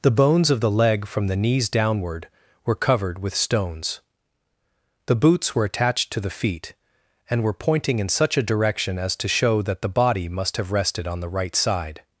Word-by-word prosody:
The 140 - +6
bones 150 +7 +5
of 135 -6 +2
the 115 - +2
leg 110 -1 +2
from 100 0 -3
the 95 - -2
knees 115 +3 +1
downward 105 -8 -1 0.4
were - - +2
covered 100 -9 0
with 100 0 -6
stones. 90 -9 -1 1.0
The 125 - +2
boots 160 +9 +4
were 115 -4 +1
attached 120 +4 0
to - - -3
the 100 -3 -5
feet, 95 -6 -5 0.6
and 120 -1 0
were 110 -1 0
pointing 145 -1 0
in 100 -2 -3
such 155 +9 +2
a 140 - +2
direction 110 -3 -1
as 95 0 -2
to - - -4
show 110 +2 +3
that 100 -2 -5
the 115 - -2
body 105 -4 +1
must 95 +2 -3
have 100 -4 -5
rested 100 -3 -1
on 85 0 -6
the 85 0 -7
right 95 -1 -5
side. 85 -8 0
105 Hz, 195 wpm, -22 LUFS, 95-120 Hz, 1.0 s, The